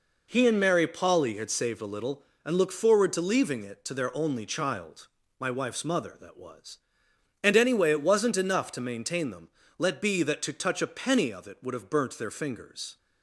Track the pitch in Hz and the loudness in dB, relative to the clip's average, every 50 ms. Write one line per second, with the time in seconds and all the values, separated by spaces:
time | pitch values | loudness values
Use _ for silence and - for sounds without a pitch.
0 | _ _ _ _ _ _ - 233 254 240 220 202 196 190 180 175 160 151 - - | _ _ _ _ _ _ 2 4 4 6 4 4 4 4 4 4 2 2 -2 -2
1 | 185 185 180 170 143 120 104 101 110 - - - 135 120 110 - 110 101 101 104 | 0 2 4 4 2 0 -2 -4 -6 -6 -4 -2 -2 -4 -4 -4 -8 -8 -6 -6
2 | 107 131 143 - _ _ _ _ _ 147 170 180 190 185 - - - 226 220 208 | -4 -6 -6 -8 _ _ _ _ _ -2 0 0 0 0 -2 2 6 6 8 8
3 | 196 180 - 170 170 185 226 262 277 160 139 113 101 98 101 _ _ - 135 131 | 6 4 2 -2 0 2 2 2 2 2 -2 -6 -6 -12 -16 _ _ -10 -4 -4
4 | 127 127 - 143 160 160 135 117 104 - - - 151 139 123 95 85 78 - - | -4 -4 -2 -2 -2 -2 -2 -4 -6 -6 -6 -4 -4 -4 -4 -6 -8 -14 -18 -20
5 | - _ _ _ _ _ _ _ 127 127 123 127 135 117 110 - - 143 170 175 | -20 _ _ _ _ _ _ _ -6 -4 -4 -4 -6 -6 -6 -6 -4 -2 -2 -2
6 | - 90 - - 92 85 82 87 90 82 78 76 _ - - _ _ _ _ _ | -2 -6 -16 -18 -20 -20 -20 -18 -18 -18 -18 -20 _ -20 -20 _ _ _ _ _
7 | _ _ _ _ _ _ _ _ - 208 196 220 240 254 254 208 175 156 151 151 | _ _ _ _ _ _ _ _ 0 4 6 6 6 6 4 4 4 4 2 2
8 | 143 175 202 208 214 240 208 185 190 190 190 160 123 - - 135 123 123 120 113 | 4 2 2 4 2 0 0 0 0 0 0 -2 -2 -4 -8 -8 -6 -6 -6 -6
9 | 113 - 170 175 160 123 95 85 82 _ _ _ _ _ _ - 147 190 - - | -6 -4 -4 -2 -4 -4 -6 -10 -16 _ _ _ _ _ _ -2 -2 -2 0 0
10 | - 208 196 180 156 139 147 - - - 139 _ - 190 170 - 170 - - - | -2 -2 0 0 0 0 0 -4 -4 -8 -8 _ -4 -4 -2 -2 -4 -4 -6 -8
11 | - 247 269 247 170 120 98 90 87 101 95 _ - 127 123 120 101 - 151 147 | -2 0 2 2 2 0 -4 -10 -14 -16 -18 _ -8 -8 -8 -8 -6 -2 0 0
12 | 135 117 - - 120 104 - - 160 143 117 90 - - - - - - - _ | 0 -2 -6 -8 -8 -8 -6 -6 -6 -6 -6 -10 -12 -18 -14 -14 -14 -14 -14 _
13 | _ _ _ _ | _ _ _ _